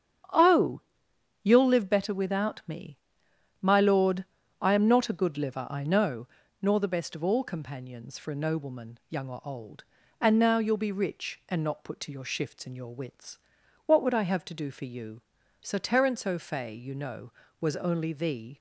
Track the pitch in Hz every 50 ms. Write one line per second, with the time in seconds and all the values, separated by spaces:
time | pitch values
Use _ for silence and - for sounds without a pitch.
0 | _ _ _ _ - - - 302 330 359 359 277 170 127 127 131 _ _ _ _
1 | _ _ _ _ _ _ _ _ _ 196 233 247 269 254 247 247 202 185 208 196
2 | - - 202 185 196 180 196 196 208 214 - - _ - 156 - - - 139 _
3 | _ _ _ _ _ _ _ _ _ _ _ _ - 190 202 202 202 202 196 190
4 | 190 190 185 185 185 _ _ _ _ _ _ _ - 185 202 208 208 220 240 247
5 | 247 - 190 - 190 170 139 143 147 135 - 131 123 - 143 143 139 151 185 208
6 | 214 160 127 113 123 _ _ _ _ _ _ _ - 196 208 208 196 185 180 170
7 | 160 - - 156 156 185 214 254 262 - - 160 143 - 139 127 127 127 123 117
8 | 117 135 - - - 151 143 143 151 160 160 160 143 139 127 123 113 113 120 _
9 | _ _ 160 143 135 131 127 120 - 143 139 120 110 104 - - - _ _ _
10 | _ _ _ _ - 220 220 226 226 226 226 226 220 214 220 202 214 208 190 196
11 | 208 151 - _ - - - _ _ - 190 165 156 156 147 - _ - 160 _
12 | - - 139 135 131 - - - 147 - - - - 127 127 127 127 117 120 123
13 | 135 120 _ _ - - - _ _ _ _ _ _ _ _ _ _ - 311 302
14 | - 262 247 226 202 170 196 175 - - 165 151 151 139 135 - 143 127 120 123
15 | 113 110 110 120 _ _ _ _ _ _ _ _ _ - - 196 - - 233 262
16 | 269 269 247 - - 196 180 165 - - 160 139 123 117 107 117 120 135 135 139
17 | 147 135 113 107 110 123 _ _ _ _ _ _ - 156 143 - - 180 170 165
18 | 160 165 156 135 170 165 139 117 110 120 143 _